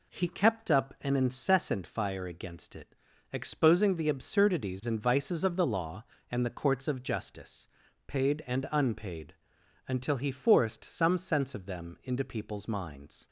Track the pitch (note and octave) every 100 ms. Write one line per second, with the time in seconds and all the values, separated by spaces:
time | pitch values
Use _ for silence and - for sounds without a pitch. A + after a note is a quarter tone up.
0 | _ - E3+ - G#3 A3+ - C#3+ B2+ -
1 | C#3 C#3 C3 B2 - F#3 - G#2 F2 -
2 | G2+ F#2+ F2+ E2+ F2+ E2+ - - - _
3 | _ _ _ C3 - - D#3+ F3 G3+ E3+
4 | D3+ C3+ - - G#3 E3+ G#2 F#2+ A#2 A2
5 | A#2+ C3+ - E3 F#3 F3 D#3 G2+ E2 F2+
6 | - _ _ B2 A#2+ - C#3 C3 - C3
7 | B2+ G2+ - - C#2+ - - _ _ _
8 | - C#3 C3+ D3+ - B2+ C3 D3+ C3+ G#2+
9 | G2+ E2 D#2 - _ _ _ _ - B2+
10 | C3 C3+ C#3 B2+ A#3 F#3+ A#2 - - -
11 | E3+ F3+ - D3+ C3+ G#2+ F2+ F2+ E2+ E2+
12 | - B2+ C3 A2+ - G#2 G#2+ G#2 E2+ C#2+
13 | D2 - -